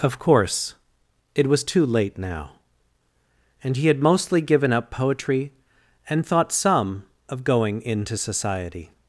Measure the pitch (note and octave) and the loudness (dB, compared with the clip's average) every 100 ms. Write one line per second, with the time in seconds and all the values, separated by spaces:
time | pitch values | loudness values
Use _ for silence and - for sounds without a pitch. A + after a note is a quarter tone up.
0 | C#3 - - C3+ F#2+ - - - _ _ | -2 -2 4 4 4 -4 -8 -14 _ _
1 | _ _ _ - C3+ C#3+ - F#3+ C#3+ A2+ | _ _ _ -2 2 0 2 0 2 2
2 | G2 - F#2 E2 C#2+ _ _ _ _ _ | 0 -4 -8 -8 -12 _ _ _ _ _
3 | _ _ _ _ _ _ C3 C3 D#3 C#3 | _ _ _ _ _ _ -6 0 2 4
4 | D3+ F#3 - F3 D#3 D3 C3+ A#2+ A#2+ - | 4 2 2 -2 2 2 4 0 -2 -2
5 | C3 C#3 - C3 C#3+ _ _ _ _ _ | -2 -2 -2 -2 -2 _ _ _ _ _
6 | - D#3+ D#3 E3+ E3 - G3 E3+ G2 G2 | -4 -4 0 0 0 0 2 2 0 -6
7 | - _ - C3 B2+ B2 G#2+ G#2+ A#2+ A2 | -14 _ -12 -6 0 2 2 -2 -4 -4
8 | G2+ A2+ - - G#2+ F#2+ F2 F2 D#2+ _ | -4 -6 -6 -4 -4 -4 -6 -12 -16 _